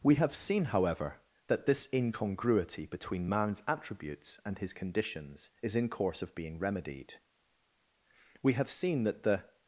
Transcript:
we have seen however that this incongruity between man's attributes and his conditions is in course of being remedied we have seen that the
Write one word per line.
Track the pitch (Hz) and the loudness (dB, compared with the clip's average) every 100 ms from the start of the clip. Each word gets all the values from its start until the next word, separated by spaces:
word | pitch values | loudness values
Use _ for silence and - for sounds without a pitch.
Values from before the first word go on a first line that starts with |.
we | 143 | 6
have | 147 165 | 6 4
seen | - - 202 | 4 4 2
however | 139 98 92 80 73 - _ _ - | 2 2 2 0 -6 -8 _ _ -2
that | 117 | 0
this | - 139 - | 4 4 4
incongruity | 131 120 - 107 95 120 107 85 - | 2 0 -2 -4 0 4 4 2 -6
between | 78 87 - 92 90 | -6 -10 -6 -4 0
man's | 104 104 101 - | 0 0 -2 -4
attributes | 151 - 104 76 73 - - | -4 -6 -10 -10 -8 -8 -8
and | 104 98 | -8 -6
his | 92 | -6
conditions | - 95 95 107 80 71 71 - _ | -6 -2 -2 -2 -6 -10 -12 -12 _
is | 113 113 | -2 0
in | 120 | -2
course | - 95 - | -2 -2 -2
of | 87 - | -6 -8
being | 80 82 | -8 -4
remedied | 95 98 73 67 65 - _ _ _ _ _ _ _ _ _ _ _ - | -2 -2 -6 -12 -14 -20 _ _ _ _ _ _ _ _ _ _ _ 0
we | 135 | 2
have | 123 139 | 2 2
seen | - 180 147 | 2 2 2
that | 107 - | 0 0
the | 107 98 - _ | 0 0 -2 _